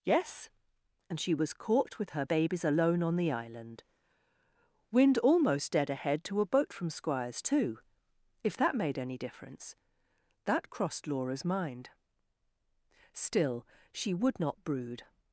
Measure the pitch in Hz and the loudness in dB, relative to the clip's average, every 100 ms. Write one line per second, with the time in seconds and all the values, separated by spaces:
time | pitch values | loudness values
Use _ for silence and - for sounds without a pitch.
0 | - 269 - - - _ _ _ _ _ | 4 2 2 -14 -20 _ _ _ _ _
1 | _ 165 - 151 156 - - 233 - - | _ -4 0 0 0 -4 0 2 2 -6
2 | 202 156 139 160 160 175 165 147 165 175 | -6 -4 0 0 2 0 2 2 4 2
3 | 170 175 170 123 117 117 113 117 _ _ | 0 0 0 -2 -6 -12 -14 -16 _ _
4 | _ _ _ _ _ _ _ _ _ 233 | _ _ _ _ _ _ _ _ _ 6
5 | 277 262 254 349 262 143 - 160 143 135 | 6 6 6 6 4 2 0 0 0 -2
6 | 147 151 - 196 208 269 302 - 170 - | -2 -2 -2 -2 2 2 0 -4 -6 -6
7 | - 131 123 - - 285 143 113 _ _ | -4 -2 -4 -6 -2 0 0 -4 _ _
8 | _ _ _ _ 208 - 311 262 160 135 | _ _ _ _ -6 0 0 2 -2 -2
9 | 127 127 123 - - 143 - - _ _ | -6 -6 -10 -10 -18 -16 -18 -20 _ _
10 | _ _ _ _ - 269 - - 180 - | _ _ _ _ -2 -2 -2 -4 -4 -4
11 | - 139 127 135 175 190 165 123 127 _ | -4 -2 -2 -2 -2 -2 -4 -8 -16 _
12 | _ _ _ _ _ _ _ _ _ _ | _ _ _ _ _ _ _ _ _ _
13 | _ - - 220 143 120 - - _ - | _ -12 -2 2 2 -2 -10 -20 _ -6
14 | 208 175 254 - 151 - - 135 120 123 | -4 0 0 2 -2 -2 -4 -4 -4 -10
15 | - _ _ | -14 _ _